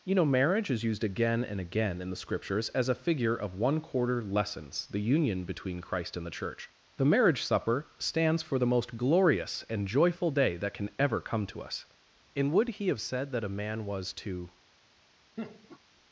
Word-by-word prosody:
You 195 +1 0
know 180 -4 +5
marriage 150 +8 +3
is 115 -3 -1
used 110 -1 -1
again 115 +3 +1
and 105 -5 -5
again 95 0 -1
in 90 - -6
the 95 - -5
Scriptures 100 +3 -3
as 130 0 0
a 125 - +3
figure 125 -8 +1
of 105 -4 -5
one 125 +11 +1
quarter 125 -5 -1
LESSONS. 105 - -3
the 100 - -3
union 110 - +2
between 90 0 -6
Christ 90 0 -5
and 85 - -6
the 85 - -7
church. - - -7 0.3
The - - +2
marriage - - +5
supper 125 +7 0
stands 160 0 +2
for 155 -4 -1
the 125 - +2
most 120 -1 +1
glorious 155 +6 +3
and 105 -3 -2
joyful 170 - +3
day 135 -11 +3
that 100 +3 -3
can 100 0 -5
ever 140 +1 +2
come 110 -3 -2
to - - -10
us. - - -6 0.5
And 140 0 +1
would 225 +9 +4
he 200 - -1
have 110 - +1
said 130 +3 -3
that 120 -3 -1
a 100 - -4
man 105 +2 -4
was 95 -2 -5
to 90 -3 -7
115 Hz, 195 wpm, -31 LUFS, 100-140 Hz, 0.5 s, know